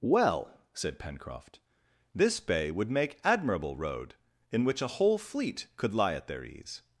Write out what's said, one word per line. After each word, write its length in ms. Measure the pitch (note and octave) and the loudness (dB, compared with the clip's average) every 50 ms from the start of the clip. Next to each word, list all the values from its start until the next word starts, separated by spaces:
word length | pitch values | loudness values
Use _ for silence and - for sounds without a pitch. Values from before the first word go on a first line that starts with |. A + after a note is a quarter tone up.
"Well," 560 | - A#2+ F3 A#3+ A#3+ A2+ E2 C#2 G#1+ - - - _ _ _ | 4 4 4 6 6 4 2 0 -4 -8 -16 -20 _ _ _
said 240 | - - D2+ C#2+ | -4 -4 -4 -4
Pencroft, 640 | - - D#2+ C#2+ C2+ - - B1+ A#1+ - - - - _ _ _ _ _ _ _ _ _ _ _ | -4 -10 -10 -8 -8 -10 -10 -12 -12 -14 -18 -20 -20 _ _ _ _ _ _ _ _ _ _ _
"this 240 | - F#3+ A#3 A3+ - | 2 2 2 2 -2
bay 320 | - - F2+ D#2+ D#2 D#2 | -2 0 2 2 2 0
would 180 | D#2+ F#2 G#2+ A2+ | 0 -2 -2 0
make 300 | C3 C#3+ D3 D3 - _ - | 2 0 0 0 -4 _ 2
admirable 520 | F#3+ A#3 A3 E3 B2 F#2+ E2 D2 D2 C#2 | 2 2 2 2 0 0 0 -2 -4 -4
road, 400 | C2 D#2 D2+ C2 A#1+ B1+ B1 - _ _ _ _ _ _ _ | -4 -4 -4 -4 -4 -8 -10 -16 _ _ _ _ _ _ _
in 140 | - A2+ B2 | 0 2 2
which 160 | B2+ C3 - | 2 0 0
a 60 | C#3 | -2
whole 300 | B2 - - G3 G#3 A3 | -4 0 4 4 4 4
fleet 500 | G3+ - - - C#4+ C4+ D3+ - - - _ _ | 2 -2 -6 -6 -4 -4 -4 -4 -8 -12 _ _
could 160 | - - - G2 | -4 -2 0 2
lie 200 | A2 G2+ F#2 D#2+ | 2 2 2 2
at 140 | C2+ - | -2 -4
their 160 | - C#2+ C2 B1 | -6 -8 -8 -8
ease!" 380 | A#1 - C#2+ - - - - _ _ _ _ | -12 -14 -16 -16 -14 -16 -16 _ _ _ _